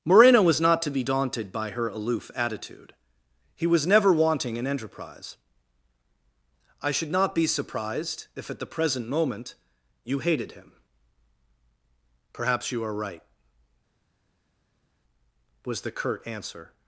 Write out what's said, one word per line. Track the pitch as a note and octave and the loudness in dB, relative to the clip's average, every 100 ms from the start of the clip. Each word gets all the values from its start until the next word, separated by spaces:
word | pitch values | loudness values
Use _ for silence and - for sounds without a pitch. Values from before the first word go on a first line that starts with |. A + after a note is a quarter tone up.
Moreno | - G3 B3 A#3+ | 8 10 10 8
was | F3+ C#3 | 6 4
not | E3 E3 | 2 2
to | D3+ | 0
be | C#3 | -2
daunted | B2 C3+ C3 A#2+ G2 | 0 0 0 -4 -6
by | A2 G#2+ | -6 -6
her | G2+ A#2 | -4 -4
aloof | G#2 G#2+ A2+ - | -4 -2 -2 -4
attitude. | C3 A#2+ G#2+ - G#2 A2 _ _ _ _ _ _ _ | -4 -4 -4 -12 -18 -20 _ _ _ _ _ _ _
He | E3+ | 2
was | E3 | 2
never | D3 G#3 G3 | 4 4 6
wanting | D#3+ D#3+ D3+ B2 | 4 2 0 -4
in | A#2 | -4
enterprise. | C3 C#3 A2 - E2 D2 - - _ _ _ _ _ _ _ _ _ _ _ _ _ _ | -4 -6 -8 -12 -14 -14 -18 -20 _ _ _ _ _ _ _ _ _ _ _ _ _ _
"I | C#3+ | -4
should | C#3+ D#3 | -4 -2
not | F3+ F#3+ | 0 0
be | F3+ D#3 | 2 0
surprised | - - A#2 G#2+ B2 E3+ - - - | -2 -4 -6 -4 -6 -6 -10 -12 -14
if, | A#2 | -10
at | B2 | -8
the | B2+ | -8
present | - D#3+ C3 A2+ | -2 -2 -2 -2
moment, | D3 D3+ G#2+ A#2 - _ _ _ _ | -2 -2 -4 -10 -18 _ _ _ _
you | A#2 C3+ | -6 -2
hated | E3 D3 G2 | 0 -2 -4
him." | G2+ E2+ _ _ _ _ _ _ _ _ _ _ _ _ _ _ _ _ | -12 -20 _ _ _ _ _ _ _ _ _ _ _ _ _ _ _ _
"Perhaps | - A#2+ B2 - | -4 -2 -2 -2
you | A#2+ | -4
are | A2 | -4
right," | G#2 G#2 E2+ _ _ _ _ _ _ _ _ _ _ _ _ _ _ _ _ _ _ _ _ _ _ _ _ | -4 -6 -8 _ _ _ _ _ _ _ _ _ _ _ _ _ _ _ _ _ _ _ _ _ _ _ _
was | B2+ A2+ | -8 -6
the | A2+ | -6
curt | - C3+ G#2+ | -6 -4 -4
answer. | - A2 - E2+ E2 _ | -8 -10 -10 -16 -20 _